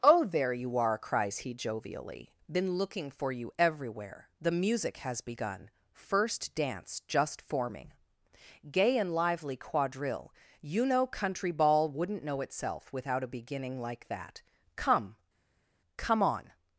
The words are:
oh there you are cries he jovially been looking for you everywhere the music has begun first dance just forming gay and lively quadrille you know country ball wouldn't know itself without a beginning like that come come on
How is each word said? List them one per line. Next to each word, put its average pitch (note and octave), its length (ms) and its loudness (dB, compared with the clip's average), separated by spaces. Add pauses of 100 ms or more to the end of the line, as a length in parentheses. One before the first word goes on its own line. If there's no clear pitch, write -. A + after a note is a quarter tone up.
oh D#4+ 220 10
there D3 260 2
you B2 260 -2
are A2+ 200 4
cries G#2+ 420 0
he - 140 -8
jovially - 800 -6 (180)
been F#3 200 0
looking F3+ 400 -4
for C3+ 200 -4
you A#2+ 280 -6
everywhere B2+ 720 -2 (100)
the E3+ 120 0
music F3+ 480 0
has B2+ 200 -6
begun G#2+ 520 -8 (200)
first - 640 -2
dance B2+ 460 -4
just - 400 0
forming A#2+ 500 -4 (800)
gay G#3+ 260 4
and F#3 160 0
lively E3 440 0
quadrille C3 760 -2 (280)
you F#3 240 0
know C4 200 4
country F#3+ 460 -4
ball D3+ 380 4
wouldn't F3 340 -4
know C#3+ 160 -4
itself B2 540 -6
without C3 320 -2
a B2+ 100 -10
beginning C3 460 -6
like A#2+ 260 -8
that F#2 340 -10 (360)
come A#2+ 400 0 (800)
come A3 260 2
on B2 300 -2 (240)